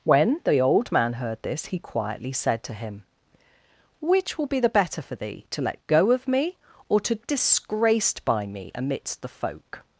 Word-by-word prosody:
When 225 - +5
the - - +4
old 130 - +3
man 115 0 +2
heard 120 -2 -6
this, 160 - -4
he 185 - -4
quietly 110 -4 -5
said 115 -3 0
to 120 - -8
him, 105 -1 -10 1.0
"Which 370 +4 +1
will 300 -3 -2
be 275 -1 -1
the 235 -2 +2
better 185 -5 +3
for 135 -4 -9
thee, 105 -3 -9
to - - -4
let - - -4
go 160 +7 +5
of 255 +1 +2
me 275 +8 0 0.3
or 210 - +5
to 230 +2 -1
disgraced 225 -4 +3
by 105 -2 0
me 100 -3 -11
amidst 135 +2 -4
the - - -8
folk?" - - -9
160 Hz, 185 wpm, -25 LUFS, -, 1.0 s, When